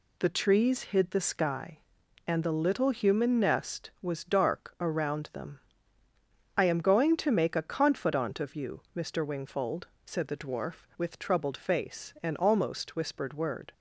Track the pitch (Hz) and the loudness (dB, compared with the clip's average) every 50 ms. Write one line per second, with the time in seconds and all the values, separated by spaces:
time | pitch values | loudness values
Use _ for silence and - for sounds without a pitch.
0 | _ _ _ _ - 170 175 - - 202 196 208 233 254 254 - - - - 190 | _ _ _ _ -2 0 0 0 4 4 4 6 6 2 0 -2 -4 0 2 0
1 | 185 185 - 196 - - - - 165 147 135 127 113 - 156 _ _ _ _ _ | 2 2 0 -2 -2 -2 -2 -2 -2 -2 -2 -4 -8 -12 -16 _ _ _ _ _
2 | _ _ _ _ _ - 170 165 160 170 156 156 160 180 190 - 254 277 240 - | _ _ _ _ _ -2 -2 0 0 0 0 2 2 0 2 2 2 0 2 2
3 | - 196 196 214 233 247 247 233 214 165 131 135 - - - - - - _ _ | 2 2 4 4 2 2 4 4 4 4 2 2 -2 -6 -12 -12 -14 -18 _ _
4 | - 175 170 - - - 190 196 175 131 78 - _ - _ _ 175 165 156 156 | -6 -4 -4 -4 -2 0 2 4 4 4 2 -2 _ -20 _ _ -4 -2 0 0
5 | 156 147 147 151 151 - - 139 135 143 143 - _ _ _ _ _ _ _ _ | -2 -2 -2 -4 -6 -8 -10 -12 -12 -12 -14 -16 _ _ _ _ _ _ _ _
6 | _ _ _ _ _ _ _ _ _ _ _ - 190 180 170 170 165 190 190 226 | _ _ _ _ _ _ _ _ _ _ _ 2 2 4 2 2 4 4 6 6
7 | 277 320 330 320 - 302 233 180 160 165 - 165 156 - - - 277 294 285 - | 6 4 2 2 2 2 4 4 2 2 2 -2 -4 -4 0 2 4 4 4 2
8 | - 170 151 139 123 107 - - 151 135 - 151 139 113 - - _ _ _ 175 | 0 0 0 0 -2 -2 -4 -6 -6 -6 -6 -8 -6 -6 -8 -10 _ _ _ -8
9 | 160 - - 170 156 143 147 139 139 - - 143 127 113 135 175 - _ _ _ | -8 -4 -4 -4 -4 -2 -4 -6 -8 -6 -4 -4 -2 -2 -4 -6 -8 _ _ _
10 | _ - - 185 156 - 147 143 - 135 127 117 110 170 165 - - _ _ - | _ -8 -6 -6 -4 -4 -6 -8 -6 -6 -4 -4 -4 -4 -6 -12 -20 _ _ -6
11 | 170 170 - _ - - 190 165 - 143 131 - - - 180 143 - - - - | -6 -6 -6 _ -2 -2 0 0 0 -4 -6 -6 -2 -2 -2 -2 -2 -6 -12 -14
12 | - - - - - 170 151 - - 202 220 208 143 - - - - - - 165 | -16 -16 -14 -8 -6 -6 -4 2 2 2 4 4 2 0 -2 -8 -10 -8 -6 -6
13 | 156 - - - 143 127 143 147 160 156 123 - - - _ _ | -6 -6 -6 -8 -8 -8 -4 -4 -4 -4 -4 -6 -10 -16 _ _